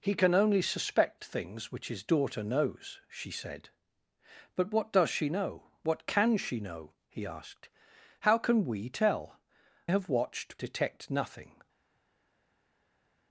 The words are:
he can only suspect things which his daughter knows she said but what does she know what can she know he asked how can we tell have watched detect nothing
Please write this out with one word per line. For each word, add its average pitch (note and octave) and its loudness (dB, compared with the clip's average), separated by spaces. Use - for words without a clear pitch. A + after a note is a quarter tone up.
he G3 0
can F3+ 4
only G3+ 4
suspect - 0
things G#2 -8
which - -10
his G#2 -6
daughter C#3 0
knows B2 -2
she - -12
said - -12
but F#3 0
what G#3+ 0
does F3+ 4
she - -2
know D#3 -4
what D#3 0
can A3+ 4
she B2 -4
know E2+ -8
he G2+ -8
asked - -12
how A3 4
can A3+ 2
we A2+ -2
tell B2+ 0
have F#3 0
watched - -2
detect - -4
nothing - -6